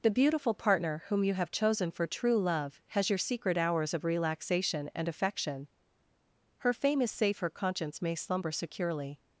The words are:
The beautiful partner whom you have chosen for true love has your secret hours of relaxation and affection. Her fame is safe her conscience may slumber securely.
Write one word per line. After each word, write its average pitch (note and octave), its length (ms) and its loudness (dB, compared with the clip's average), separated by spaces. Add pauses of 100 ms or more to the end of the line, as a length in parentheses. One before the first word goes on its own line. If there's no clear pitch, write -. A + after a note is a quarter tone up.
The A3 80 6
beautiful C4 440 2
partner E3 540 0
whom G3+ 140 2
you G3 120 2
have F#3 160 -2
chosen G#3+ 400 0
for E3+ 160 -2
true A#3+ 320 2
love D#3+ 480 -2
has - 240 0
your F#3+ 80 0
secret G#3+ 360 -2
hours E3 380 0
of D#3+ 100 -2
relaxation E3 920 0
and E3 120 -2
affection. D#3 600 -4 (920)
Her B3 160 0
fame C#4 300 2
is A#3 80 0
safe G#3 280 0
her E3+ 120 -2
conscience F#3 500 -4
may E3+ 140 0
slumber F3 360 -2
securely. D#3 720 -4 (180)